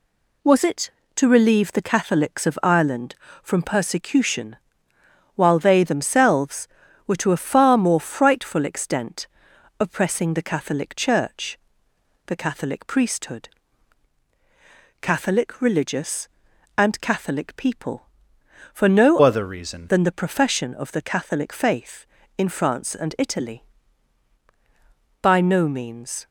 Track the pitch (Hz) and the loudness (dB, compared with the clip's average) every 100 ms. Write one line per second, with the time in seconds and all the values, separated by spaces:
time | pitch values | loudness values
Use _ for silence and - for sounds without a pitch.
0 | _ _ _ _ 285 277 349 - - _ | _ _ _ _ 4 4 4 -2 -10 _
1 | _ - 254 240 220 214 196 - - 226 | _ 0 4 6 6 4 2 -2 -2 -4
2 | - 160 147 - 165 - 180 175 151 120 | 0 0 0 -2 -4 0 2 2 2 -2
3 | 123 - - - - 185 - 208 - 214 | -10 -16 -20 -20 -4 -4 0 -2 -2 -6
4 | - 277 - - 110 113 _ _ _ _ | 0 0 0 -6 -10 -16 _ _ _ _
5 | _ _ _ - 175 170 196 185 180 143 | _ _ _ 2 4 6 4 4 4 -2
6 | - 262 262 143 143 - - _ _ _ | 0 2 4 2 -2 -10 -16 _ _ _
7 | - 196 202 175 - 262 269 247 180 165 | -6 -2 0 0 2 4 4 4 4 0
8 | - - 277 262 - 165 143 - - 139 | -2 2 2 2 -2 -4 -4 -8 -6 -6
9 | 117 - - _ _ _ _ _ 214 - | -6 -14 -18 _ _ _ _ _ -6 -2
10 | 185 - 170 160 - 156 - 147 - - | -2 -2 -2 -2 -4 -8 -6 -6 -6 -6
11 | - 220 120 - - - _ _ _ _ | 0 0 -2 -8 -14 -14 _ _ _ _
12 | _ _ - 170 160 143 139 139 - 269 | _ _ -10 -6 -6 -6 -8 -8 -4 -2
13 | 240 - - 117 - _ _ _ _ _ | -2 -4 -10 -14 -16 _ _ _ _ _
14 | _ _ _ _ _ _ _ - _ _ | _ _ _ _ _ _ _ -20 _ _
15 | - 165 - 196 240 - 247 175 135 131 | -4 -2 0 -2 -2 -2 0 0 -2 -6
16 | 160 - - _ _ _ _ - 208 - | -6 -10 -12 _ _ _ _ 0 0 0
17 | - 208 - 139 - - 262 - - 120 | -4 -4 -4 -8 -8 -4 -6 -4 -10 -10
18 | _ _ _ _ _ - - - 202 196 | _ _ _ _ _ -20 -20 0 4 6
19 | 254 339 139 110 95 92 87 87 85 185 | 6 6 6 4 -6 -10 -12 -14 -2 0
20 | 170 - 175 - 269 - 127 - 139 160 | 0 -2 -8 -2 0 0 -6 -8 -8 -8
21 | - 180 - 151 143 - 247 131 - - | -4 -6 -4 -6 -6 -4 -2 -2 -8 -20
22 | _ _ _ - 190 - 156 123 - - | _ _ _ -6 -6 -2 -2 -2 -8 -6
23 | 160 - - - 117 113 _ _ _ _ | -6 -4 -4 -4 -8 -12 _ _ _ _
24 | _ _ _ _ _ _ _ _ _ _ | _ _ _ _ _ _ _ _ _ _
25 | _ _ 190 185 180 185 160 131 120 117 | _ _ 2 4 4 2 0 -2 -8 -12
26 | 117 - - | -12 -14 -12